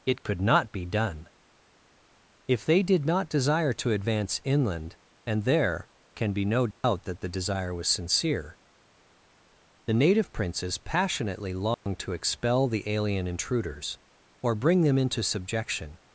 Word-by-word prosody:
It 130 0 0
could 100 -3 -3
not 105 +1 +4
be 95 -4 -6
done. 90 -4 -3 1.2
If 125 -3 +1
they 165 +4 +5
did 185 -6 +2
not 170 +1 +1
desire 150 +1 +2
to 120 - -2
advance 105 -1 0
inland, 110 - -1 0.3
and 110 -2 0
there, 130 - +1 0.3
can 105 -3 -1
be 100 0 -1
no 120 +5 +2
doubt 105 -2 -1
that 90 -2 -8
the 90 - -5
desire 95 0 -3
was 85 -1 -4
sincere, 90 - +2 1.3
the 110 - 0
Native 180 - +4
Princes 90 -2 -3
passionately 105 - -2
longed 100 0 -3
to 95 - -5
expel 120 +9 +1
the 110 -4 -3
alien 105 -3 -1
intruders, 105 +7 -4 0.4
or 120 -2 +1
bring 165 +11 +4
them 145 -4 +4
into 130 -3 +1
subjection. 95 -6 -3
110 Hz, 145 wpm, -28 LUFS, 95-130 Hz, 1.3 s, they